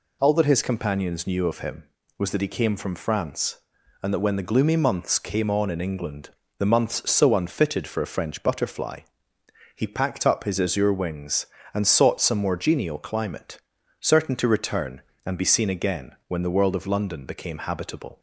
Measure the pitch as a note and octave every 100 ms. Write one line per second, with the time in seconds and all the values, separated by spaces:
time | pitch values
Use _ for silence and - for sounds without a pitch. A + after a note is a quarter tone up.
0 | _ _ C#3+ D3+ C#3+ C3+ - A2+ A2 G2
1 | F#2 E2+ - F#2 F2 - D2+ D2 - _
2 | _ _ G2 G2 G2 - A2+ G2+ G2 F2+
3 | - G#2+ D#2+ - - - _ _ _ _
4 | G2 G2 G#2 G2 F#2+ A#2 D3+ D#3+ D3 F#2
5 | - - - A2+ G#2+ G#2 G2+ E2+ F#2 F#2+
6 | E2+ D2 - _ _ _ G2+ A#2 A2+ -
7 | - - C#3+ G#2 F2 - D3+ F#2+ D2 -
8 | D2 - D#2+ - - - A#2+ - - -
9 | _ _ _ _ _ _ - _ G#2 -
10 | C#3 C3+ C#3 - G#2+ G2 F2+ G2+ G2+ F#2+
11 | F2 D2+ D2 - - - - G#2+ G#2 -
12 | C3+ - - G#2+ G2+ F2 D3+ D#3+ F2+ D2
13 | - A2 G#2+ D2+ - - _ _ _ _
14 | - D#3 D3+ B2+ B2 G#2+ - G2 C#2 C2
15 | _ _ - F2+ F#2 - G#2 F2+ G2+ E2
16 | C2 - _ F2 F2 F#2 G2 F2+ G2 G2+
17 | G2+ D#2 C#2 E2 F2 D#2 - E2+ E2 -
18 | - -